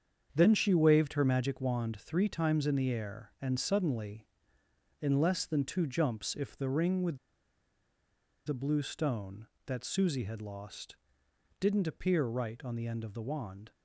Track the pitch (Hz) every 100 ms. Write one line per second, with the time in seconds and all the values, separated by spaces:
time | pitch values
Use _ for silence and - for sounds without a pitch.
0 | _ _ _ 143 185 214 208 175 156 151
1 | 151 147 135 127 127 135 131 120 113 110
2 | - 165 208 - 160 156 143 139 127 117
3 | 104 104 107 _ 135 127 - 202 180 117
4 | 107 107 _ _ _ _ _ _ _ _
5 | 147 139 165 185 - 151 135 - 156 143
6 | 147 110 - - 139 - 135 139 170 185
7 | 180 139 _ _ _ _ _ _ _ _
8 | _ _ _ _ - 123 139 151 139 -
9 | 151 113 98 98 110 _ - 127 - -
10 | 190 135 98 110 107 101 101 - - -
11 | _ _ _ _ _ _ 196 202 160 -
12 | 185 175 123 120 117 117 127 117 117 113
13 | 110 107 113 151 104 98 107 _